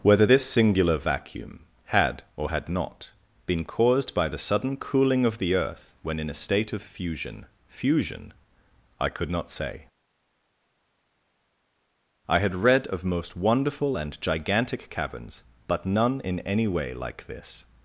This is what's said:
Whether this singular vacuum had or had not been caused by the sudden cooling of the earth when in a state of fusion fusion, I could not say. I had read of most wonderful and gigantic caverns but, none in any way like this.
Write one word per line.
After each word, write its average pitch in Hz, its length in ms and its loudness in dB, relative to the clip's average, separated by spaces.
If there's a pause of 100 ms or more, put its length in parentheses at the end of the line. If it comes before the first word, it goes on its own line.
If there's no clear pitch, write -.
Whether 104 220 8
this 127 220 6
singular 92 520 4
vacuum 69 600 -6 (280)
had 71 360 0 (140)
or 76 140 -2
had 76 200 -4
not - 400 -6 (380)
been 82 180 0
caused 123 480 2
by 82 160 0
the 73 80 -6
sudden 120 400 -2
cooling 131 480 2
of 110 140 0
the 90 160 2
earth - 360 -4 (120)
when 80 160 -4
in 78 100 -4
a 71 60 -6
state 107 360 0
of 104 120 -6
fusion - 640 -8 (200)
fusion, 113 680 -2 (680)
I 71 100 0
could 78 220 -4
not 85 180 -2
say. - 360 -6 (2500)
I 87 120 2
had 92 240 0
read 127 240 4
of 87 180 -6
most 87 320 -4
wonderful 135 580 0
and - 260 -6
gigantic 95 680 -2
caverns 62 560 -10 (240)
but, 87 160 0
none 113 340 2
in 92 200 -4
any 107 280 -2
way 73 280 -2
like 60 320 -10
this. - 380 -14 (200)